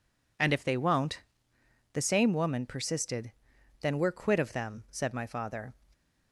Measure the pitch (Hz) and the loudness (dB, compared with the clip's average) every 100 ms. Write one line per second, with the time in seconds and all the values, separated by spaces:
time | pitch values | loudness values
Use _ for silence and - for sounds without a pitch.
0 | _ _ _ _ 151 143 - 127 160 151 | _ _ _ _ 2 2 2 2 4 4
1 | 147 - _ _ _ _ _ _ _ 143 | 2 -4 _ _ _ _ _ _ _ -4
2 | - 190 233 160 165 127 123 131 - 160 | 2 4 4 4 2 0 -4 -6 -4 -4
3 | - 120 117 _ _ _ _ _ 147 143 | -2 -4 -6 _ _ _ _ _ -2 0
4 | 180 180 - 196 135 127 113 107 - - | 0 0 2 2 2 -2 -6 -8 -12 -4
5 | 131 120 117 120 110 113 113 - _ _ | -4 -4 -6 -6 -4 -6 -10 -16 _ _
6 | _ _ _ | _ _ _